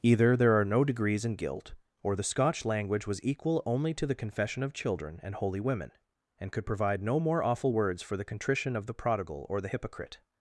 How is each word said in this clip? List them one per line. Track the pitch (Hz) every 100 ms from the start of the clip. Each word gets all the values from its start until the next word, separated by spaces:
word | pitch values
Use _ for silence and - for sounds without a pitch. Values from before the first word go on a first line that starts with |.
Either | 120 113 117
there | 123 120 107
are |
no | 101 110
degrees | 143 117 104 104
in | 117
guilt, | 107 71 65 - - _ _
or | 101
the | 98
Scotch | - - 139 -
language | 113 107 101 104
was | - 98
equal | 123 143 160 160 -
only | 123 160
to | 156 143
the |
confession | 135 107 - 104 -
of | 135
children | - 127 87 76 85
and | 95
holy | 101 98 98
women, | 117 120 67 _ _ _ _ _
and | 95
could | -
provide | 104 107 101 98
no | 104 143
more | 160 165
awful | 117 117 135
words | 110 101 90
for | - 98
the | 104
contrition | 104 - 135 135 120
of | 104
the |
prodigal | 113 120 107 82 71 65
or | 101
the |
hypocrite. | 95 127 110 - - - _ _